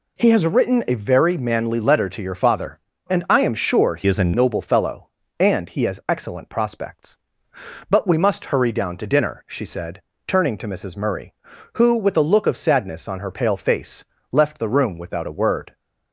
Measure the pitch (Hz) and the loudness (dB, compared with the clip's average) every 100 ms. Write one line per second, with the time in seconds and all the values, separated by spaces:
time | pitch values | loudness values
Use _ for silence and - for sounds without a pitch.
0 | _ - 233 220 165 208 - 247 - 117 | _ 2 4 4 4 2 2 0 0 -4
1 | 104 131 165 175 120 117 117 117 107 147 | 2 4 4 0 0 0 0 0 2 2
2 | 95 - 92 90 123 101 82 - _ _ | 2 -4 -6 0 0 0 -4 -10 _ _
3 | _ 180 - 233 196 110 - 240 117 80 | _ -4 2 2 2 -2 0 2 2 2
4 | 98 95 87 92 127 104 - 117 85 - | 0 2 2 2 2 0 0 0 0 -8
5 | _ _ _ _ 196 127 87 - 110 98 | _ _ _ _ 2 2 -4 -2 -2 -2
6 | - 170 - 87 78 - 107 - - - | -4 -4 -4 -10 -8 -4 -4 -6 -12 -12
7 | - - _ _ _ - - - - 208 | -20 -20 _ _ _ -20 -18 -18 0 0
8 | 196 160 196 - - 135 123 110 92 87 | 2 2 2 0 -2 0 0 0 -4 -6
9 | 104 143 101 - _ - 110 92 85 87 | 0 0 0 -6 _ -10 -8 -6 -8 -10
10 | _ _ - 190 165 104 110 92 95 90 | _ _ -2 0 0 -4 -6 -6 -8 -4
11 | 107 85 60 _ _ - - - 240 240 | -4 -4 -10 _ _ -20 -14 2 2 4
12 | 196 180 151 208 175 123 - 139 98 82 | 2 2 2 2 2 -2 2 2 0 -10
13 | - 95 98 - 117 98 - 95 - - | -8 -6 -8 -2 -2 0 0 -2 -4 -12
14 | - _ _ 131 147 - 110 127 123 85 | -14 _ _ 0 0 -2 -2 0 0 -4
15 | 85 85 82 78 110 82 - _ _ _ | -8 -6 -6 -2 0 0 -6 _ _ _
16 | _ | _